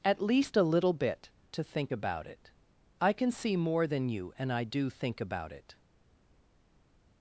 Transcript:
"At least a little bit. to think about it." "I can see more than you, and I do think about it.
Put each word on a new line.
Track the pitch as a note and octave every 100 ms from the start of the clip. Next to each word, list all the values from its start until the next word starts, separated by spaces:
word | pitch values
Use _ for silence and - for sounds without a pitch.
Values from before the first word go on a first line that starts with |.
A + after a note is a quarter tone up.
"At | G3 G3
least | G#3 B3+ C#4 A3
a |
little | E3 E3+ F3+
bit. | D#3 B2 - - _ _
to | -
think | D#3 D#3 C#3
about | A#2 G2+ E2+ -
it." | - - _ _ _ _ _
"I | F#3
can | G#3+ B3
see | A#3 A#3 F#3
more | E3 E3 E3
than | C#3+ B2+
you, | G#2+ F2+ -
and | C3
I | A#2+
do | A#2 C#3+ C3+
think | - B2+ -
about | G2 F#2 D#2
it. | C#2+ - - _ _ _ _ _ _ _ _ _ _ _ _ _ _